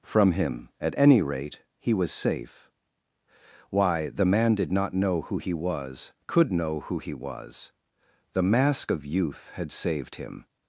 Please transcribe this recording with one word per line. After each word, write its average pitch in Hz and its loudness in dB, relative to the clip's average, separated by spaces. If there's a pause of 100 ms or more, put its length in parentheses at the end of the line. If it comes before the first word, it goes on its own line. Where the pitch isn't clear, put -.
From 101 4
him, 67 -4 (100)
at 80 -2
any 139 8
rate, 69 -6 (180)
he 120 -2
was 90 0
safe. - -6 (1000)
Why, 87 0
the 62 0
man 110 4
did 92 -2
not 98 0
know 92 0
who 95 -6
he 90 -4
was, 76 -6 (160)
could 156 2
know 80 0
who 85 -4
he 78 -6
was. 62 -12 (640)
The 92 2
mask 127 2
of 73 -2
youth 78 -2
had 85 -6
saved 76 -4
him. 50 -12 (220)